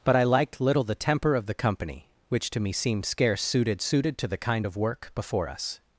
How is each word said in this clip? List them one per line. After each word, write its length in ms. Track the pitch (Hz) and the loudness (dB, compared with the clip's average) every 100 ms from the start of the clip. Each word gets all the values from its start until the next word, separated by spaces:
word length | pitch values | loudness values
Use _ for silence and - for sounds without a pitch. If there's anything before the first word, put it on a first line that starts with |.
But 120 | - | 4
I 80 | 127 | 4
liked 360 | 123 127 - - | 6 4 2 0
little 240 | 127 143 | 2 2
the 120 | 107 | 0
temper 400 | 107 - 175 156 | -2 0 2 2
of 100 | 131 | 0
the 80 | 104 | -2
company, 560 | 107 117 98 85 67 _ _ _ | 0 0 0 -6 -8 _ _ _
which 200 | 120 - | -2 -2
to 80 | 123 | -2
me 120 | 101 | -2
seemed 340 | 95 123 104 | -2 -2 -2
scarce 360 | - - 123 98 | -4 2 2 2
suited 400 | - 131 113 101 | 0 0 0 -2
suited 360 | - 143 156 131 | 0 0 0 -4
to 80 | 107 | -6
the 100 | 92 | -4
kind 280 | - 113 | -2 -2
of 140 | 104 95 | -2 -2
work 340 | 110 120 - | -4 -4 -10
before 360 | - - 104 76 | -8 -4 -4 -4
us. 320 | - - - _ | -8 -10 -12 _